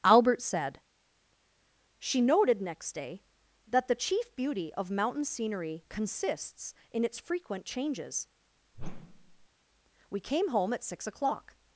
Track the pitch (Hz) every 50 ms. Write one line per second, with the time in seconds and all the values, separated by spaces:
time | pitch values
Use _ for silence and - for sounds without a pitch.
0 | - 190 214 240 233 247 240 240 - - - 170 147 139 139 - _ _ _ _
1 | _ _ _ _ _ _ _ _ _ _ _ _ _ _ _ _ _ _ _ _
2 | - - - 262 240 247 302 403 427 254 233 196 196 180 160 _ - - - 156
3 | 139 123 160 196 _ _ _ _ _ _ _ _ _ - 226 254 254 - 254 240
4 | - - 370 427 466 - _ - 254 285 277 202 165 156 - - 190 175 196 196
5 | 202 240 - 294 294 - - - 226 214 214 190 170 160 160 165 _ _ - 208
6 | 220 196 - - 415 349 185 - - - - - - - - _ _ _ - 226
7 | 233 226 - - _ - 339 359 _ - 202 190 196 - - 247 269 302 269 180
8 | 139 - - - - _ _ _ _ _ _ _ _ _ _ - - - - -
9 | - - - - - - - _ - _ _ _ _ _ _ _ _ _ _ _
10 | _ _ - 202 - - 269 320 415 349 240 214 180 202 240 - - - 180 -
11 | - 214 - - 277 269 220 - - - - _ _ _ _